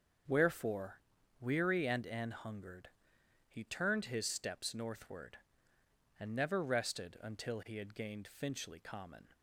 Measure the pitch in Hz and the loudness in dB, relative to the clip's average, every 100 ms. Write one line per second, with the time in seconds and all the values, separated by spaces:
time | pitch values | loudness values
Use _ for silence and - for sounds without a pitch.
0 | _ _ - 135 170 - 117 101 95 - | _ _ 2 8 8 6 0 0 -4 -10
1 | _ _ _ _ 123 151 180 185 135 123 | _ _ _ _ 0 4 4 4 4 2
2 | 113 117 117 110 113 104 92 90 - _ | 0 -2 -2 -4 -6 -6 -8 -12 -16 _
3 | _ _ _ _ _ - 107 - 185 214 | _ _ _ _ _ -10 -6 0 2 2
4 | 127 120 104 - 104 90 - 113 113 110 | 2 0 0 -2 -4 -4 -4 -2 -2 -4
5 | - 95 65 - _ _ _ _ _ _ | -8 -10 -10 -14 _ _ _ _ _ _
6 | _ - 107 113 151 190 143 123 - - | _ -8 -2 0 2 2 4 4 4 -2
7 | 87 - 110 107 - 113 - 107 101 107 | -6 -8 -8 -4 -2 -2 -2 -6 -4 -4
8 | 107 104 98 - 143 131 - 82 - 104 | -4 -4 -8 -4 -2 -2 -6 -8 -8 -8
9 | 90 60 - - | -8 -12 -18 -20